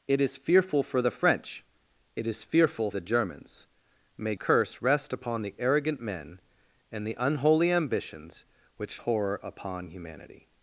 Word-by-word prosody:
It 140 Hz, 0 st, +3 dB
is 135 Hz, -1 st, +1 dB
fearful 165 Hz, 0 st, +4 dB
for 130 Hz, -, 0 dB
the 125 Hz, -1 st, +2 dB
French. -, -, +1 dB, 0.5 s
It 115 Hz, -, -5 dB
is 110 Hz, -1 st, -3 dB
fearful 150 Hz, -7 st, +2 dB
the 100 Hz, -, -4 dB
Germans. 95 Hz, -4 st, -3 dB, 0.5 s
May 110 Hz, -1 st, -3 dB
Curse 95 Hz, -, +1 dB
rest 135 Hz, +1 st, +2 dB
upon 120 Hz, -3 st, -4 dB
the 100 Hz, -1 st, -6 dB
arrogant 145 Hz, +2 st, +1 dB
men 90 Hz, -5 st, -8 dB, 0.5 s
and 105 Hz, -1 st, -6 dB
the 110 Hz, -, -4 dB
unholy 155 Hz, +6 st, +3 dB
ambitions 120 Hz, -, -2 dB, 0.3 s
which -, -, -7 dB
horror 105 Hz, -4 st, -1 dB
upon 90 Hz, -2 st, -8 dB
humanity! 80 Hz, -2 st, -15 dB
120 Hz, 145 wpm, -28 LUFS, 100-140 Hz, 0.5 s, fearful